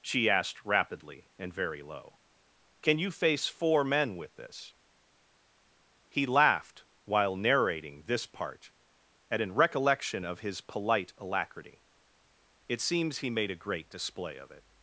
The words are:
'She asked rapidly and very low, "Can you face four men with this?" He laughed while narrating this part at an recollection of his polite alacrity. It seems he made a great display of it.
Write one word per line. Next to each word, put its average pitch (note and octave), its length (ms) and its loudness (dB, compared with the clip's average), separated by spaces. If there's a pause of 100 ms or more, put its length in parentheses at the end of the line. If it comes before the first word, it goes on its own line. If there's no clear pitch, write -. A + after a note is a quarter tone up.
'She A#2 280 2
asked F#2+ 360 2
rapidly E2+ 720 -2
and F#2 160 -8
very E2 280 -4
low, C#2+ 360 -14 (640)
"Can D#3 180 4
you F#3 120 -2
face D#3+ 360 0
four D#3+ 360 2
men C3+ 340 0
with D#2+ 180 -10
this?" - 380 -16 (1400)
He C#3 160 0
laughed B2+ 600 2 (200)
while G2+ 300 2
narrating F#2 680 0
this A#2 220 -2
part - 460 -10 (580)
at A2 120 -2
an F#2+ 120 -4
recollection C3+ 720 2
of F2 160 -6
his G2+ 220 -6
polite G#2 560 -2
alacrity. F#2 680 -8 (840)
It A#2+ 140 -4
seems E3 380 -2
he C3 100 -2
made A2 220 0
a F#2 40 -4
great E2+ 340 -4
display - 480 -8
of C2+ 140 -16
it. C#2+ 120 -20 (200)